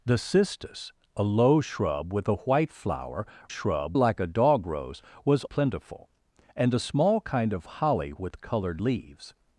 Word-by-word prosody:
The 120 Hz, 0 st, +3 dB
cistus, 195 Hz, -, -1 dB, 0.2 s
a -, -, -2 dB
low 120 Hz, +9 st, +5 dB
shrub 75 Hz, -, -3 dB
with 100 Hz, 0 st, -3 dB
a 105 Hz, -2 st, +2 dB
white 135 Hz, -, +1 dB
flower 65 Hz, -1 st, -6 dB, 0.2 s
shrub 75 Hz, +3 st, -3 dB
like 115 Hz, -6 st, +3 dB
a 90 Hz, -, -1 dB
dog 85 Hz, -, +4 dB
rose, -, -, -7 dB, 0.2 s
was 140 Hz, -1 st, +4 dB
plentiful, 145 Hz, -3 st, -4 dB, 0.5 s
and 125 Hz, 0 st, +2 dB
a 125 Hz, -, +2 dB
small 195 Hz, +10 st, +2 dB
kind 115 Hz, -, -1 dB
of 85 Hz, -3 st, -10 dB
holly 70 Hz, +1 st, 0 dB
with 90 Hz, +3 st, -10 dB
coloured 95 Hz, -8 st, -4 dB
leaves. 105 Hz, -, -4 dB
115 Hz, 155 wpm, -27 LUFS, 90-135 Hz, 0.5 s, low